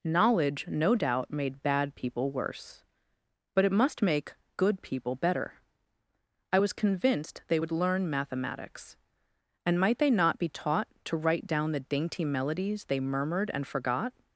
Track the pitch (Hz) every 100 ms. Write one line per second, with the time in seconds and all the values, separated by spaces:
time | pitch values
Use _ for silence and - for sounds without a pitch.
0 | 160 170 220 214 143 143 - 156 165 233
1 | 143 123 127 151 139 135 143 143 143 -
2 | 127 120 135 139 - - - - _ _
3 | _ _ _ _ _ - 190 196 269 -
4 | 196 147 - - _ - 190 196 - 131
5 | 123 127 175 175 - - _ _ _ _
6 | _ _ _ _ _ 190 202 - 208 185
7 | 262 220 - - _ 160 160 165 180 185
8 | 180 139 139 127 127 - - - - -
9 | _ _ _ _ _ _ - 175 196 240
10 | 294 214 165 - 165 - 151 165 226 _
11 | - 160 160 165 - 151 156 151 135 143
12 | 160 - 151 139 139 160 196 208 - 139
13 | 131 135 147 175 208 - 139 135 123 123
14 | 233 _ _